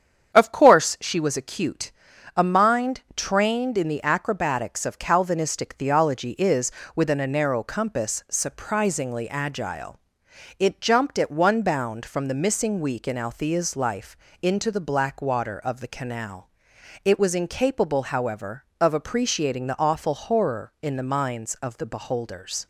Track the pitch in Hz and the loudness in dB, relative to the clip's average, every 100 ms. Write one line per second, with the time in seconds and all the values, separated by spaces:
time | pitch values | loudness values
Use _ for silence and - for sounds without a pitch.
0 | _ _ _ 214 - - 285 170 - - | _ _ _ 4 6 8 10 10 6 -6
1 | - 175 151 135 - - 151 - - _ | -4 -2 0 -4 -8 -4 -4 -4 -14 _
2 | _ - - - 180 185 214 240 247 254 | _ -20 -4 0 2 6 4 4 -2 -6
3 | _ - - 196 214 233 254 214 160 151 | _ -10 0 2 2 0 0 0 0 0
4 | 147 156 - 196 160 127 110 - 127 - | 0 0 0 -2 0 -2 -4 -6 -6 -8
5 | - 175 185 165 156 - 127 - 135 147 | 2 2 4 0 -2 -4 -8 -4 2 4
6 | 160 131 123 - 190 131 127 - - - | 2 0 -6 -2 2 2 0 -10 -8 -2
7 | 156 143 135 143 147 123 - - 220 123 | 0 0 0 0 0 0 -4 -4 -4 -2
8 | 107 - _ - 143 - - 214 208 156 | -4 -6 _ -6 -6 -8 -4 0 0 -2
9 | 131 120 117 143 143 131 101 80 52 - | -4 -6 -6 -6 -6 -6 -8 -8 -12 -16
10 | _ _ _ - - - 190 - - 233 | _ _ _ -20 -20 -2 -2 0 2 2
11 | 277 - 156 147 180 226 190 143 120 110 | 2 -2 -2 2 2 4 0 0 -4 -8
12 | - 143 135 135 190 - 220 202 151 117 | -8 -6 -4 -2 -2 0 -2 -2 -2 -4
13 | - 127 117 - 151 170 170 135 123 101 | -4 -4 -6 -4 -2 -2 -2 -2 -2 -4
14 | - - _ _ 180 202 226 202 147 139 | -12 -20 _ _ -2 0 -2 -4 -2 0
15 | 135 - 135 123 113 98 127 127 135 - | 0 -4 -2 -2 -2 -6 -6 -6 -10 -10
16 | 123 117 110 92 _ _ _ _ - - | -8 -8 -8 -12 _ _ _ _ -20 -2
17 | 196 202 196 175 170 - 262 262 175 139 | 2 4 2 0 -4 0 -2 0 0 0
18 | 127 131 123 107 98 120 _ _ 165 151 | 0 -2 -2 -4 -10 -12 _ _ 2 2
19 | - 240 247 - 147 127 127 - 151 160 | -2 -2 -2 -2 -2 -2 -6 0 0 0
20 | 160 143 - 226 175 113 104 _ 151 131 | -2 -4 0 0 0 -4 -10 _ -6 -4
21 | 127 139 135 117 110 - 127 - 156 110 | -2 -2 -2 -4 -8 -8 -8 -8 -10 -10
22 | - 123 117 92 95 - | -4 -6 -4 -12 -10 -10